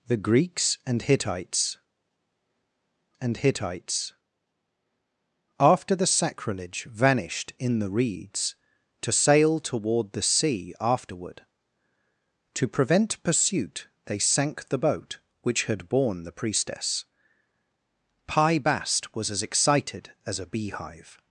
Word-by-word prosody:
The 120 - +1
Greeks 120 - +2
and 120 -4 -2
Hittites 90 -9 0 1.4
and 120 -3 -3
Hittites 90 -10 -2 1.5
after 180 +7 +5
the 190 0 0
sacrilege 100 - -1
vanished 125 +2 0
in 125 -3 -1
the 100 -2 -3
reeds, 105 -2 -2 0.5
to - - -4
sail 155 +2 +6
toward 115 -6 -3
the 105 - -6
sea 100 - +2
afterward. 110 -6 -4 1.1
To - - 0
prevent 175 +10 +1
pursuit 170 -5 +1 0.2
they 105 - -5
sank 140 +7 +1
the - - -1
boat - - -2 0.2
which 120 -1 0
had 95 -6 -5
borne 125 -10 0
the 85 - -12
priestess. 105 -5 -2 1.2
Pi 155 +1 +3
Bast 130 - 0
was 110 -1 -3
as 100 -1 -1
excited 145 +5 +1
as 95 - -4
a 95 - -9
beehive. 85 -8 -10
115 Hz, 110 wpm, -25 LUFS, 100-140 Hz, 1.5 s, sail